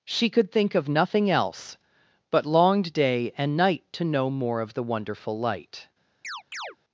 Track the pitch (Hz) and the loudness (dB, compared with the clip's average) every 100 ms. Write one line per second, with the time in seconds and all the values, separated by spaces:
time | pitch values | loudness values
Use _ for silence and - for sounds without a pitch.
0 | - - 233 240 196 226 208 190 139 147 | -8 -2 0 2 2 0 2 0 2 0
1 | 185 214 202 151 95 - - - _ _ | 2 0 2 2 0 -6 -18 -20 _ _
2 | _ _ _ 160 139 160 180 202 175 156 | _ _ _ 0 4 4 6 4 0 0
3 | 135 123 117 - 143 151 190 165 _ - | 2 2 -2 -2 -2 2 2 0 _ -6
4 | 170 143 131 135 120 117 110 131 117 113 | -2 0 -2 -2 -2 -2 -4 -6 -4 -4
5 | 104 104 - 110 117 95 76 - - _ | -4 -8 -8 -4 -4 -4 -10 -20 -20 _
6 | _ _ - - _ 1077 - - _ | _ _ -16 -16 _ -16 -16 -18 _